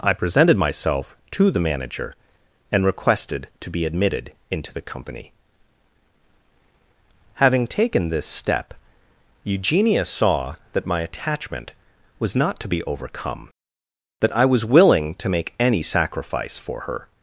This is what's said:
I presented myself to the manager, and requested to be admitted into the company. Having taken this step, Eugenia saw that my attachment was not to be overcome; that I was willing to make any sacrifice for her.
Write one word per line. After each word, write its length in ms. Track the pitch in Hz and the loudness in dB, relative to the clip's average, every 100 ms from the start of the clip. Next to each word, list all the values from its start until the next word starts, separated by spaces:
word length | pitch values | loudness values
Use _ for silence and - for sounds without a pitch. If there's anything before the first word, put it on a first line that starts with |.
I 120 | 101 | 0
presented 440 | 95 87 135 175 110 | 0 2 4 6 6
myself 580 | 76 - - 71 - - _ | 2 0 -2 -2 -4 -18 _
to 200 | - 196 | 2 2
the 80 | 110 | 4
manager, 560 | 82 69 62 - 58 - _ _ _ _ _ | 0 -2 -4 -8 -10 -12 _ _ _ _ _
and 120 | 101 | 2
requested 680 | 95 - - 104 - 71 - _ | 2 2 2 2 -2 -8 -8 _
to 100 | - | -6
be 160 | 87 | -2
admitted 460 | 80 82 98 69 60 - _ | -2 0 0 0 -8 -20 _
into 240 | 85 76 | -8 -6
the 80 | - | -10
company. 500 | - - 64 58 - _ _ _ _ _ _ _ _ _ _ _ _ _ _ _ _ _ _ _ _ | -10 -12 -10 -12 -16 _ _ _ _ _ _ _ _ _ _ _ _ _ _ _ _ _ _ _ _
Having 320 | - 135 127 120 | 2 4 4 0
taken 420 | - 233 117 85 | 0 2 2 2
this 160 | 80 | -2
step, 480 | - - - 65 - - _ _ _ _ _ _ | -2 -2 0 -2 -4 -20 _ _ _ _ _ _
Eugenia 640 | 101 98 95 165 226 143 | -4 -2 0 2 2 2
saw 500 | 87 - 107 76 67 - _ | 0 2 2 2 -2 -10 _
that 140 | 95 - | -4 0
my 140 | 85 | -2
attachment 720 | 82 - - 151 - 64 57 - _ _ _ _ | -2 -6 -4 -4 -6 -10 -12 -20 _ _ _ _
was 180 | 110 | -2
not 240 | 127 160 - | 0 0 -2
to 60 | 98 | -4
be 140 | 87 | -2
overcome; 680 | - 71 65 - - 57 55 _ _ _ _ _ _ _ | -2 -6 -8 -8 -8 -8 -14 _ _ _ _ _ _ _
that 140 | 113 | 0
I 100 | 113 | 4
was 200 | 131 127 | 4 4
willing 480 | 110 139 185 90 76 | 2 4 4 4 0
to 140 | - 107 | -4 -2
make 240 | 87 80 - | -2 -4 -2
any 240 | 123 101 | 0 2
sacrifice 760 | 78 90 80 - - 64 53 - | 0 0 -2 -4 -6 -6 -6 -10
for 240 | - 58 | -8 -8
her. 300 | - 58 - _ | -8 -10 -10 _